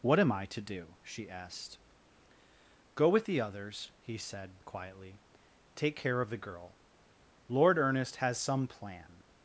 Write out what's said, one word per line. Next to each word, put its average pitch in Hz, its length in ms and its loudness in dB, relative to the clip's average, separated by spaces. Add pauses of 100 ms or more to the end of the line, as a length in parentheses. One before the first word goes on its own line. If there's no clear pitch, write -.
"What 143 180 6
am 170 120 6
I 98 160 -2
to - 140 -8
do?" 90 420 -10
she 101 260 -10
asked. 90 480 -12 (1160)
"Go 147 120 6
with 214 200 4
the 165 160 0
others," 101 580 -8
he 117 160 -8
said, 95 480 -12
quietly. 95 580 -12 (540)
"Take 147 200 0
care 123 260 0
of 117 100 0
the 110 140 -6
girl. 90 320 -14 (720)
Lord 156 300 6
Ernest 131 400 2
has 123 200 0
some 135 300 0
plan." 90 560 -16 (200)